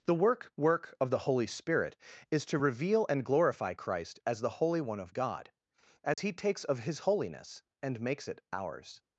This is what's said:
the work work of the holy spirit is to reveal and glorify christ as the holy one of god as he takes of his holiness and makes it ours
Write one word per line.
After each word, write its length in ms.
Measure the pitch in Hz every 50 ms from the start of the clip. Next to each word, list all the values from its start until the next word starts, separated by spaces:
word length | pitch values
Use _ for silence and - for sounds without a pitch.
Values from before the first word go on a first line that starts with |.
| _
the 100 | - 170
work 360 | 160 185 226 247 240 - - _
work 380 | - 143 160 165 165 - - - _
of 120 | 135 123
the 80 | 123 110
holy 260 | - 147 131 127 113
spirit 500 | - - - _ 160 165 131 90 76 - _ - - - - - _
is 120 | 156 151 -
to 120 | - -
reveal 500 | 147 139 143 120 113 156 190 214 220 214 -
and 160 | 143 139 117
glorify 480 | 127 135 151 170 143 - - 110 92 90
christ 440 | - - - 95 85 85 - - - _
as 140 | 117 120 107
the 180 | 117 117 -
holy 220 | - 160 165 170 165
one 200 | 147 113 107 101
of 120 | 92 85
god 400 | _ 127 127 123 95 - - - _ _ _ _ _ _ _ _ _ _ -
as 160 | 143 151 -
he 100 | - 208
takes 320 | 180 - - 202 175 - -
of 160 | - 139 120
his 200 | 107 - 151 -
holiness 640 | - 185 208 196 127 90 76 62 - - - - _ _ _ _
and 180 | - 135 127 110
makes 300 | 117 123 139 - - -
it 100 | - - _ _ -
ours 480 | 95 98 85 64 62 - - - - _ _ _